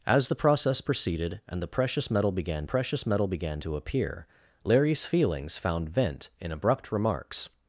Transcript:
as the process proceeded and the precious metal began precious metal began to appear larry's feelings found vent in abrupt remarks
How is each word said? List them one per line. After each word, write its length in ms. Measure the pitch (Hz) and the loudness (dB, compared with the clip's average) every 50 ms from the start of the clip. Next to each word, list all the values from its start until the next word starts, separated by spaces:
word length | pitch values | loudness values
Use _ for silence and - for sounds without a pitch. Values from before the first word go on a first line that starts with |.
| _ | _
as 220 | - 110 139 131 | 4 4 4 4
the 80 | - 156 | 2 -2
process 460 | - - 147 147 143 - 131 131 - | 2 4 4 4 4 2 0 0 0
proceeded 600 | - - 139 - - 98 82 80 85 85 87 - _ | 0 -2 -2 0 0 -2 0 0 -2 -2 -4 -8 _
and 140 | - 87 90 | -6 -4 -4
the 60 | 85 | -4
precious 420 | - - - 127 127 - - - - | -2 0 0 0 0 0 -4 -2 0
metal 220 | 113 101 101 101 | 2 2 2 2
began 340 | 90 95 80 87 80 76 76 | 2 0 -2 -2 -2 -4 -2
precious 420 | - - 127 127 - - - - | -2 -2 -2 0 -2 -4 -4 -2
metal 220 | 117 104 98 104 | 0 0 2 2
began 340 | 95 95 80 85 78 76 76 | 0 0 -2 -2 -4 -4 -4
to 140 | 82 82 76 | -4 -4 -6
appear 520 | 73 - - - 131 101 - - - - _ _ _ _ _ _ _ _ | -4 -4 -2 -2 -2 -2 -2 -4 -10 -14 _ _ _ _ _ _ _ _
larry's 420 | - 113 131 147 151 156 - - | 4 4 6 6 4 2 0 -2
feelings 520 | - - 175 151 98 80 69 69 73 - | 0 2 2 4 2 2 -2 -4 -8 -8
found 320 | - - 92 82 85 82 78 | -2 -2 0 0 0 -2 0
vent 400 | 82 131 127 87 67 - - - _ _ | 0 0 0 0 -2 -6 -14 -18 _ _
in 120 | 92 85 | -8 -8
abrupt 400 | 80 73 - 107 131 - - - | -6 0 2 2 0 0 -2 -4
remarks 580 | 110 104 104 110 90 67 - _ - - - - _ _ _ | -2 0 0 0 -2 -2 -6 _ -8 -8 -8 -8 _ _ _